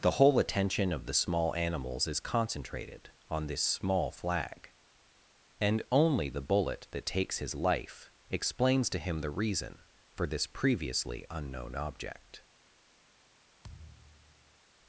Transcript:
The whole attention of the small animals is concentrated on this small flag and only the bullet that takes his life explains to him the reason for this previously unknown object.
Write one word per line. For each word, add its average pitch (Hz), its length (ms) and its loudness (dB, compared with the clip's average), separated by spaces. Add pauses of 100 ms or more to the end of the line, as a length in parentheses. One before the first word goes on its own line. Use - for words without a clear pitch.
The 90 100 6
whole 139 280 8
attention 98 520 2
of 65 140 -2
the 64 80 -4
small 82 420 2
animals 69 520 -2
is 76 120 -4
concentrated 113 920 -4 (180)
on 78 160 0
this 73 160 -4
small 92 480 0
flag - 640 -4 (880)
and 107 320 2
only 135 360 4
the 67 140 -4
bullet 71 480 0
that - 160 -8
takes - 320 -2
his 69 160 -4
life - 580 -2 (160)
explains 127 640 2
to 92 100 -2
him 80 220 -2
the 76 80 -2
reason 85 540 -2 (320)
for 90 100 0
this 73 220 -2
previously 69 800 -2
unknown 67 460 -6
object. - 680 -8 (2500)